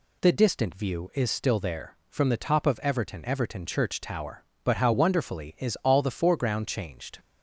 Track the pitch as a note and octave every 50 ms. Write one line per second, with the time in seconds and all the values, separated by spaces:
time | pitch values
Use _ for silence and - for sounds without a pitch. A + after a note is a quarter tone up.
0 | _ _ _ _ - F3+ C#3+ B2 G#3+ G3+ - - A2+ F2+ G2+ F#2+ G#2+ F#2+ F2+ E2+
1 | F2 - - C#3 B2+ A#2 - - - C3+ A2+ G#2 F#2 F#2 E2 D#2+ - - - _
2 | _ _ - - C#3+ C3 A#2+ - - - D3 D3+ - D3+ B2 - - C#3+ C3+ B2+
3 | G#2+ - - E2+ D#2 A#2+ C3+ C3 B2 - - G2+ E2+ - - - B2+ - - -
4 | - - F#2+ D#2+ D2+ C#2+ - - _ _ _ _ _ B2 A2+ F#2 B2+ A#2+ A2+ G#2+
5 | D#3 F#3+ F#3 F3 - - F#2 D#2+ D2+ D2+ - - C3+ B2 - - - C3+ C3 C#3+
6 | C3+ C3+ - - - F3 F3 - B2+ A2 G#2+ A2 G#2+ - - A2 F2+ D2+ C2 A#1+
7 | - - - - _ _ _ _